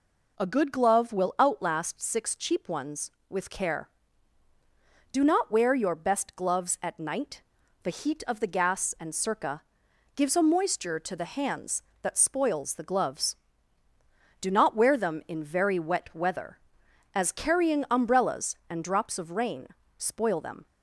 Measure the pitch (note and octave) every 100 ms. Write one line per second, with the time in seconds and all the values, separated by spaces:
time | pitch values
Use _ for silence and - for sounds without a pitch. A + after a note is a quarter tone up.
0 | _ _ _ _ F#3+ C4 D4+ C4+ A#3+ A3+
1 | A#3 G3+ F#3 - C#4+ - F3+ D#3 F3 -
2 | - A3+ - - - E4 - D#3 C3+ D3
3 | - _ _ F#3+ - - F#3 D3 - _
4 | _ _ _ _ _ _ _ _ _ _
5 | _ C4 C#4+ G4 - A3 A#3+ C4+ G3 D#3+
6 | F#3+ G3 - - F3+ F3+ F3+ - F3 -
7 | D#3 F3+ D4 - _ _ _ _ F#3 -
8 | C#4+ D#4 - A3 G#3 F3+ F3 F#3+ - -
9 | E3 - A3 G#3+ D3 D3+ _ _ _ _
10 | _ - C#4 F4 D#4 F4 F#4+ - F3 D#3+
11 | - E3+ E3+ - F#3+ D#3 - - _ _
12 | - - - C4+ C4+ D#3 C3+ - D#3 F#3+
13 | D3+ C#3 - - _ _ _ _ _ _
14 | _ _ _ _ F#3+ G3 D4+ G#3+ A#3+ C#4+
15 | F#3 D#3 - D#3+ D3 F3 G3+ F#3 D#3 F3
16 | - E3 F3 - E2+ - _ _ _ _
17 | _ G3 F3+ - - F4 E4 D4 - B3
18 | A#3 B3+ F#3 - - - _ E3+ E3 G3
19 | - - D#3+ F3+ A#3+ C3+ - - _ _
20 | - - A3+ E3 B2+ - - _